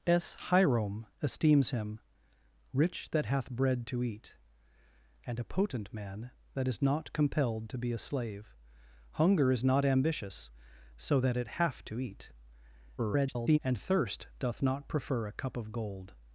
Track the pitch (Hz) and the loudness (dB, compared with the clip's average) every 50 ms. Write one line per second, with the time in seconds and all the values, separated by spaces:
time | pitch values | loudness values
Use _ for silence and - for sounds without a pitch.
0 | _ 175 175 175 - - - - - - 180 185 190 151 120 117 107 101 101 110 | _ 4 2 2 2 -2 -8 -10 -2 2 4 4 6 6 4 2 2 0 -4 -6
1 | 113 _ _ _ - 120 - - - 156 151 143 131 - 127 117 107 107 107 110 | -8 _ _ _ -4 -4 -2 2 4 6 6 6 6 4 0 -2 -2 -4 -8 -10
2 | _ _ _ _ _ _ _ _ _ _ _ _ _ _ - 127 156 180 - - | _ _ _ _ _ _ _ _ _ _ _ _ _ _ 0 2 2 2 0 -6
3 | - - - 151 139 104 139 135 123 - 123 113 135 131 131 127 117 - 131 120 | -10 -2 -2 -2 0 0 -2 -2 -2 -4 -2 0 2 2 2 0 -2 -4 -4 -2
4 | 123 120 104 107 - - - - - - _ _ _ _ _ - _ _ _ - | -2 -2 -4 -8 -14 -20 -20 -20 -20 -20 _ _ _ _ _ -20 _ _ _ -20
5 | _ _ _ _ _ 127 120 110 117 - - 175 202 208 - 117 104 - - 107 | _ _ _ _ _ -6 -6 -6 -4 -2 0 0 0 0 0 -6 -6 -6 -8 -8
6 | 104 98 98 104 117 123 - _ _ _ - 139 131 131 123 - 139 135 139 160 | -8 -8 -8 -8 -10 -10 -14 _ _ _ -4 -2 0 0 0 2 2 2 2 0
7 | 156 - - - 151 143 - 156 139 120 110 110 110 110 - 123 117 120 117 110 | -2 -6 0 0 0 2 2 0 0 0 -2 -4 -6 -6 -6 -4 -2 -2 -4 -4
8 | - - 147 131 120 113 101 101 107 - - - - - - - - - - - | -4 -4 -4 -4 -2 -4 -6 -8 -12 -16 -20 -20 -20 -20 -20 -20 -20 -20 -20 -20
9 | - - - - 160 185 202 170 139 127 131 117 120 131 131 139 139 139 135 131 | -20 -12 0 2 4 4 6 6 4 4 4 4 4 4 4 4 4 4 4 4
10 | 131 160 156 - 107 95 - - - - - - - - - - - - - - | 2 2 0 -2 -6 -8 -8 -10 -12 -14 -16 -20 -20 -20 -20 -20 -20 -20 -16 -12
11 | - - 151 131 123 127 117 123 120 117 - - 170 156 - - - - 110 117 | -2 2 2 2 4 2 0 0 -4 -4 0 0 0 0 0 -6 -12 -8 -6 -6
12 | 131 104 98 - - - - - - - - - - - - - - - - - | -6 -6 -8 -12 -18 -20 -20 -20 -20 -20 -20 -20 -20 -20 -20 -20 -20 -16 -4 -2
13 | 117 107 101 143 139 131 - 120 117 135 156 147 - 131 123 101 - - 185 185 | 0 2 2 2 2 0 -2 -2 2 2 2 2 2 0 -2 -2 0 0 2 2
14 | 127 101 - - - - - - - 123 117 - 139 131 131 139 143 - - 147 | 2 0 -4 -8 -10 -16 -8 -4 -4 -4 -2 0 0 0 0 -2 -4 -4 -4 -4
15 | - - 135 117 110 104 - - - 131 - 123 110 107 107 117 110 104 98 95 | -2 -2 -4 -2 -2 -4 -6 -6 -8 -6 -6 -6 -8 -6 -6 -4 -4 -4 -6 -8
16 | 95 98 - - - - | -10 -14 -16 -20 -20 -20